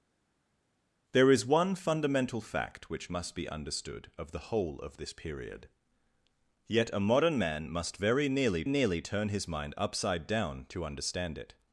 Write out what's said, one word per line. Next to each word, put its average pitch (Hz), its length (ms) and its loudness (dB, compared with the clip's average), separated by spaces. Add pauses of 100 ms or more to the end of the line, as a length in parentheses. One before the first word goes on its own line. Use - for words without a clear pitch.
(1120)
There 131 180 10
is 113 140 6
one 170 280 4
fundamental 139 680 0
fact - 480 -6
which 78 180 -6
must 87 260 -6
be 85 140 -6
understood 73 720 -8
of 80 140 -10
the - 200 -8
whole 90 280 0
of - 180 -12
this 73 160 -12
period. 60 560 -10 (960)
Yet 113 260 4
a 101 80 -2
modern 135 380 4
man 78 320 0
must 85 260 -4
very 127 320 2
nearly 123 380 2
nearly 123 360 2
turn 104 260 -2
his 101 180 -2
mind 73 300 -6
upside 92 500 -2
down 85 440 -2
to 87 160 -6
understand 78 520 -4
it. - 160 -14 (180)